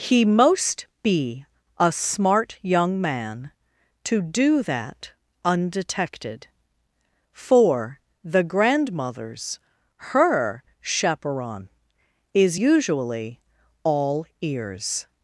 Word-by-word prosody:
He 245 -3 +4
most 300 - +4 0.2
be 140 - -1 0.3
a 175 -1 +4
smart 200 +5 +1
young 185 0 +1
man 130 -5 -5 0.5
to 220 -5 0
do 265 - +2
that - - -7 0.3
undetected, 180 +1 -3 0.8
for 140 - +3 0.2
the 185 +2 +2
grandmothers, 165 - -1 0.4
her 315 +6 +1 0.2
chaperon, 140 - -3 0.6
is 190 -3 +4
usually 140 - 0 0.5
"all 145 0 0
ears." 120 - -5
175 Hz, 80 wpm, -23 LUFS, 135-220 Hz, 0.8 s, He